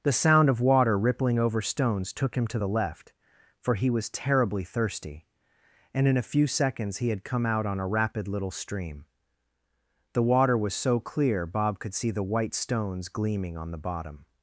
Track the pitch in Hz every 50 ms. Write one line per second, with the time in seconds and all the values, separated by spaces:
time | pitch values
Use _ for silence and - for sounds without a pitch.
0 | _ 147 127 - - 160 156 156 156 143 127 113 120 131 135 131 127 117 104 98
1 | 104 123 123 - 131 123 120 117 117 117 107 113 104 - - - 135 120 107 98
2 | 92 - - - 135 131 - 131 120 113 - 110 104 95 104 113 104 85 82 -
3 | - - _ _ _ _ _ _ _ _ _ _ _ 127 117 92 123 127 120 113
4 | 104 - - - - 139 143 135 123 98 104 98 92 - - 117 113 104 - -
5 | - 76 73 78 _ _ _ _ _ _ _ _ _ _ _ _ _ _ - 135
6 | 135 139 131 127 120 - - 147 147 139 - - 147 131 - - 110 101 98 -
7 | 123 120 110 95 _ - 131 120 120 117 113 110 107 104 98 95 95 92 104 110
8 | 110 107 _ 110 95 98 98 101 98 95 - - - - 104 98 90 82 73 73
9 | 73 _ _ _ _ _ _ _ _ _ _ _ _ _ _ _ _ _ _ _
10 | _ _ _ 120 117 117 123 127 135 127 123 113 104 101 - - - 135 120 117
11 | - - - 156 147 131 107 92 85 82 90 110 107 107 101 - - 104 - -
12 | - 117 95 107 98 92 107 113 113 110 - - - - 123 113 107 98 92 92
13 | 87 87 - 98 107 107 107 98 92 87 82 82 82 82 85 78 78 90 87 85
14 | 80 78 73 73 71 _ _ _